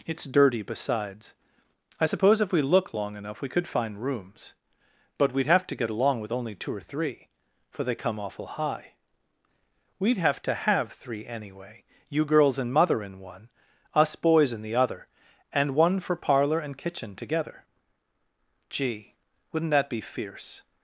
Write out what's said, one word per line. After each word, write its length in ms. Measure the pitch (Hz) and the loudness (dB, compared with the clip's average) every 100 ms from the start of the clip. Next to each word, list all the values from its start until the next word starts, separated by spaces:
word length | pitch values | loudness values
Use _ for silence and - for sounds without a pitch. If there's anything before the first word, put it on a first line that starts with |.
| - | -8
It's 180 | 160 | -8
dirty 360 | 139 139 139 120 | 0 4 6 4
besides. 720 | 101 113 - 117 104 101 - _ _ _ _ _ _ - | -6 -6 -2 -2 -4 -10 -18 _ _ _ _ _ _ -2
I 60 | |
suppose 360 | 160 - 196 208 | -2 4 4 4
if 120 | 202 | 2
we 100 | 165 | 0
look 320 | 139 180 185 | 4 2 2
long 240 | 107 104 104 | -6 -6 -6
enough 240 | 101 107 | -10 -8
we 80 | 135 | -2
could 180 | 175 - | -2 0
find 340 | 135 113 104 | -2 -2 -4
rooms; 520 | 131 120 92 - - _ _ _ _ _ _ _ | -6 -6 -8 -14 -16 _ _ _ _ _ _ _
but 160 | 139 | 2
we'd 140 | 131 131 | 2 4
have 200 | 180 - | 2 2
to 80 | |
get 140 | 120 113 | -4 -2
along 320 | 107 135 123 | 2 0 0
with 100 | 107 | -4
only 240 | 123 117 | -4 -6
two 180 | 101 - | -8 -6
or 60 | 107 | -8
three, 480 | - 143 160 113 _ _ _ _ _ | -8 -6 -6 -6 _ _ _ _ _
for 140 | - | -6
they 120 | 127 | -4
come 220 | 120 127 107 | -2 -4 -4
awful 280 | 101 - | -8 -8
high. 480 | 98 - 151 120 - _ _ _ _ _ _ _ _ _ _ _ | -10 -4 -4 -4 -10 _ _ _ _ _ _ _ _ _ _ _
We'd 180 | 208 220 | 0 2
have 240 | 165 135 | 2 0
to 100 | - | -4
have 400 | 117 - 180 113 | -2 0 0 0
three 320 | - 127 110 | -8 -10 -10
anyway, 580 | 120 117 104 95 95 110 _ _ _ | -8 -10 -10 -14 -18 -20 _ _ _
you 160 | 143 | -2
girls 340 | 147 151 143 131 | 4 6 6 4
and 140 | 120 | 0
mother 320 | 139 170 123 | 2 4 2
in 160 | 101 95 | -2 -10
one, 300 | 92 92 113 _ _ _ _ | -14 -16 -20 _ _ _ _
us 220 | 156 156 | 2 2
boys 380 | - 170 160 139 | 2 4 6 4
in 80 | 113 | 0
the 140 | 107 | -2
other, 320 | 117 127 92 - _ _ _ _ | 0 0 -2 -12 _ _ _ _
and 240 | 143 143 | -2 0
one 240 | 135 170 190 | 2 2 2
for 160 | - | -2
parlor 440 | 170 - 139 143 160 | -4 2 2 4 0
and 180 | 147 135 | -4 -8
kitchen 360 | 175 - 107 | -8 -8 -10
together. 520 | 95 110 160 151 - _ _ _ _ _ _ _ _ _ _ _ | -10 -4 -4 -4 -12 _ _ _ _ _ _ _ _ _ _ _
Gee! 460 | - 131 107 104 _ _ _ _ | -4 -4 -4 -12 _ _ _ _
Wouldn't 200 | 160 160 | -4 2
that 180 | 147 135 | 0 0
be 100 | 113 | -6
fierce 640 | - - 101 101 - - _ _ | -6 -8 -8 -8 -8 -8 _ _